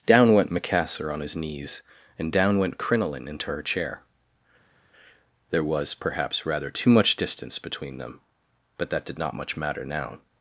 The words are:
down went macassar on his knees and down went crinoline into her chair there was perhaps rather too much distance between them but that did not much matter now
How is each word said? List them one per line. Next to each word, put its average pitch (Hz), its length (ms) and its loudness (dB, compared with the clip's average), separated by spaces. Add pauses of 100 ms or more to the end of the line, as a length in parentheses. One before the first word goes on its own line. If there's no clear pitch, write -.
down 117 280 8
went 90 180 4
macassar 82 600 -2
on 76 80 -6
his 73 160 -6
knees 76 460 -6 (360)
and 82 140 -4
down 98 280 4
went 92 180 0
crinoline 76 500 -2
into 76 200 -8
her 73 140 -6
chair 78 400 -4 (1500)
there 80 140 0
was 76 300 -2
perhaps - 500 -4
rather 73 260 -4
too - 200 2
much 110 260 6
distance - 420 -2
between 69 380 -8
them 64 240 -12 (560)
but - 140 -4
that 78 140 -2
did 71 140 -10
not 80 160 -4
much - 220 -8
matter 73 280 -4
now 71 340 -6 (220)